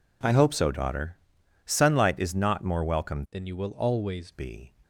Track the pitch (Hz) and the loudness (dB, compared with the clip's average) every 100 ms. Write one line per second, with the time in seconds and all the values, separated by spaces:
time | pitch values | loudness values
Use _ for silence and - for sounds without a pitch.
0 | _ _ 117 120 147 - 76 67 65 69 | _ _ 2 6 4 4 -2 0 -4 -4
1 | 80 - _ _ _ _ - - 147 147 | -6 -10 _ _ _ _ -6 2 4 6
2 | 101 76 87 95 101 104 92 85 80 80 | 4 2 -2 0 0 0 -2 -2 0 -2
3 | - 73 71 98 92 90 101 - 120 120 | -2 -8 -6 -10 -10 -6 -8 -2 -2 -2
4 | 101 90 85 - 65 57 65 _ | -4 -6 -10 -12 -12 -12 -18 _